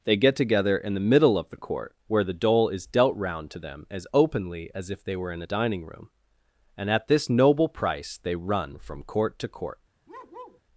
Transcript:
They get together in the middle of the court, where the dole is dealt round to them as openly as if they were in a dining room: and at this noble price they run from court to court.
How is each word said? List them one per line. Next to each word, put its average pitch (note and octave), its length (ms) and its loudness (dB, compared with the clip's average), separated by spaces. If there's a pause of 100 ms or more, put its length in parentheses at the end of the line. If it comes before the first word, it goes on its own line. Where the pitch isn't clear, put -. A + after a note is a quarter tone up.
They G#2+ 140 4
get C3 180 4
together G2+ 420 2
in G2+ 180 -4
the G2 40 -4
middle A#2+ 380 6
of E2 120 -4
the - 80 -16
court, - 360 -8 (140)
where G#2+ 160 2
the F#2 100 -4
dole A2 360 2
is F#2+ 180 -8
dealt B2 280 2
round E2+ 360 -8
to F2 80 -14
them D2+ 320 -14
as G2 220 -10
openly F#2 600 0
as F#2+ 140 -8
if G2 160 -8
they G2 120 -6
were F2+ 160 -6
in E2+ 100 -8
a E2+ 40 -8
dining G2+ 420 -2
room: - 260 -18 (680)
and G2+ 140 -4
at A2 160 0
this D3 240 2
noble C#3+ 360 6
price D#2 540 -6
they F2 140 -4
run F2 420 -4
from D2 260 -12
court G#2+ 360 -2
to - 100 -8
court. - 300 -10 (1000)